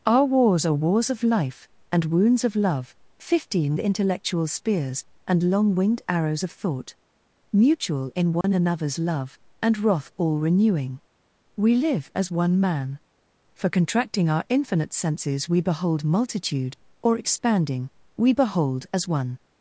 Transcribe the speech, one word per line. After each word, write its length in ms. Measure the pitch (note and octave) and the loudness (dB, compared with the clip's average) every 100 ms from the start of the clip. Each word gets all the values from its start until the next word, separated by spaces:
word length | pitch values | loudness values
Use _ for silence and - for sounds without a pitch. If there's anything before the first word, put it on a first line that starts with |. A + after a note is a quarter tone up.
Our 220 | - B3 | 4 2
wars 400 | C#4+ C4 A#3+ F3 | 4 4 4 2
are 80 | D#3+ | 0
wars 380 | D3 D#3 G#3 A#3 | 0 0 0 -2
of 100 | A#3+ | -2
life, 480 | A#3 A3+ C3+ - - - _ | 0 0 -2 -6 -20 -20 _
and 140 | F3 | -2
wounds 380 | D#3+ E3 A3 B3 | 2 2 2 2
of 120 | A#3+ | 0
love, 400 | G#3 G3+ C#3 B2+ _ - _ | 0 0 -2 -6 _ -20 _
fifteen 580 | - E4+ - F#3 D3 D3+ | -2 -2 0 -2 0 0
Intellectual 680 | G3+ G3 G3 F#3 - F3 D#3+ | -2 0 0 -2 -2 -2 -2
spears, 560 | - - F#3+ C3+ B2+ - - - | -4 -2 -2 -2 -8 -12 -16 -2
and 160 | F3 | 0
long 320 | F3 G3 G#3+ F#3 | 2 2 2 2
winged 260 | G3 A#3 - | 0 0 -2
arrows 360 | F3 D#3 D#3 | -2 0 -2
of 80 | F3+ | -6
thought: 440 | - F#3+ C3 - - _ _ _ _ _ | -6 -4 -4 -8 -20 _ _ _ _ _
Mutual 580 | G3+ B3 D#4+ - C#3+ C3 - | 2 4 2 -2 -4 -2 -2
in 160 | F3 | 0
one 220 | E3 G3 | 0 0
another's 440 | F#3+ F3 E3+ D3 C#3 | 2 0 0 -4 -2
love 400 | E3 D#3 C3 - - _ | -2 -4 -6 -12 -20 _
and 160 | A3+ G#3 | -2 0
wrath 360 | G#3+ E3 - - | 0 0 -4 -2
all 220 | E3 D3+ | 0 0
renewing 640 | D#3+ F3+ A3 E3+ C3 C3 _ _ _ _ _ - | 2 2 2 0 -4 -8 _ _ _ _ _ -2
We 180 | A3 A#3+ | 2 2
live 340 | D#4+ G#3+ - - | 2 -2 -4 -6
as 160 | F#3+ | -4
One 260 | E3+ F3 F#3 | 0 2 2
Man: 420 | F#3+ D3+ C3+ C#3 _ _ _ _ _ | 2 0 -4 -10 _ _ _ _ _
for 160 | _ F#3 | _ -2
contracting 600 | F#3 E3+ A3+ B3 - E3 | 0 2 0 -2 -2 0
our 160 | D#3 - | 0 0
infinite 460 | C4 C#4+ E3+ D#3 | -2 0 -2 -2
senses 560 | - E3 D3+ D3 C#3 D#3 | -4 -4 -4 -4 -4 0
We 100 | F3 | 0
behold 460 | F3 D#3+ F3 D#3 D3+ | 0 -2 -2 0 0
multitude: 720 | F3+ B3 G3 - C#3 B2+ - - _ | 0 -2 -6 -4 -4 -4 -8 -20 _
or 160 | A#3 A3+ | -2 0
expanding, 720 | A#3 - A#3 G#3 D3 B2+ B2+ _ _ - | -4 -2 0 2 0 -2 -6 _ _ 0
we 160 | A#3+ | 2
behold 540 | C4 A#3+ F#3 C#3 C3 - | 4 2 2 0 -2 -4
as 160 | F#3+ F3+ | -6 -2
one. 300 | D3+ B2+ B2+ _ _ | -2 -2 -8 _ _